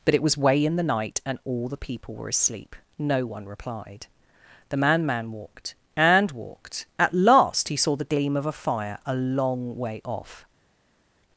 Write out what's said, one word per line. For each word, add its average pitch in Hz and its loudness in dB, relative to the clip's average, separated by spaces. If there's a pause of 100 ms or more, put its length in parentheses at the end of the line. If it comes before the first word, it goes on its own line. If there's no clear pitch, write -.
"But 151 4
it 131 2
was 151 2
way 143 4
in 165 0
the 175 0
night, 113 -2
and 131 -4
all 123 -4
the 139 -8
people - -10
were 110 -10
asleep. - -2 (220)
No 139 0
one 104 -10
replied. 104 -10 (600)
"The 143 -2
man 156 2
man 117 -4
walked - -14 (220)
and 175 6
walked. - -12 (100)
At - 2
last 196 6
he 151 -4
saw 147 0
the 143 -4
gleam 143 0
of 143 -2
a 151 -2
fire 107 -4
a 135 -2
long 131 -2
way 113 -6
off. - -10 (880)